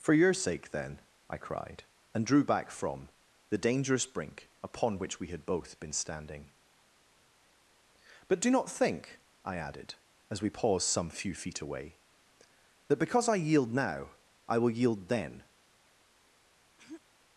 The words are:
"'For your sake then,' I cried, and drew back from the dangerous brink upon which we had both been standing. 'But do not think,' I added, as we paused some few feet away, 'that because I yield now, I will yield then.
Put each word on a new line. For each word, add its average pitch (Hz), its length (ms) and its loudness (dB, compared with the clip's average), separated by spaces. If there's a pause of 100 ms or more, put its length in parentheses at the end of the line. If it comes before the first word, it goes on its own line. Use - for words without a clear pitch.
"'For - 140 4
your 175 180 6
sake - 380 -2
then,' 71 300 -6 (280)
I 82 80 -6
cried, - 460 -8 (300)
and 113 120 2
drew 135 180 6
back - 280 2
from 69 380 -6 (400)
the 104 180 0
dangerous 127 400 2
brink - 440 -10 (120)
upon 104 340 -2
which 90 220 -6
we 90 80 -6
had 82 180 -10
both 87 340 -4
been 76 140 -10
standing. 76 600 -10 (1700)
'But 190 120 2
do 240 100 2
not 254 220 4
think,' - 480 -2 (240)
I 95 140 -4
added, 71 380 -8 (360)
as 101 100 -6
we 104 80 0
paused 98 400 2
some 87 220 0
few 87 260 -6
feet - 260 -8
away, 71 380 -10 (880)
'that 143 160 2
because 233 240 2
I 220 80 4
yield 151 380 4
now, 82 380 -2 (360)
I 117 100 2
will 117 140 4
yield 113 380 2
then. 71 340 -4 (1900)